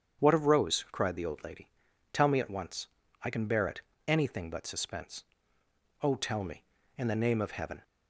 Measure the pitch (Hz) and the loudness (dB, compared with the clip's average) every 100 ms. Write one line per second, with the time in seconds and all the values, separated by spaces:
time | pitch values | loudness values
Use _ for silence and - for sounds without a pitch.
0 | _ _ 147 156 147 151 90 - - - | _ _ 6 6 6 4 4 -2 -4 -2
1 | 98 85 85 73 80 82 - _ _ _ | 0 0 -4 -6 -10 -14 -18 _ _ _
2 | _ - 147 139 113 98 98 - - _ | _ 2 4 4 -2 -6 -8 -12 -14 _
3 | _ _ 127 120 107 110 92 - _ _ | _ _ -4 -2 0 2 0 -4 _ _
4 | - 156 143 - 82 80 - 98 - 85 | -2 0 0 -4 -8 -8 -8 -8 -8 -10
5 | 78 - _ _ _ _ _ _ _ _ | -12 -16 _ _ _ _ _ _ _ _
6 | 143 127 - 107 92 73 _ _ _ - | -2 -2 -2 -4 -4 -8 _ _ _ -4
7 | 120 110 120 113 104 - 78 76 _ _ | -2 2 2 2 0 -4 -8 -10 _ _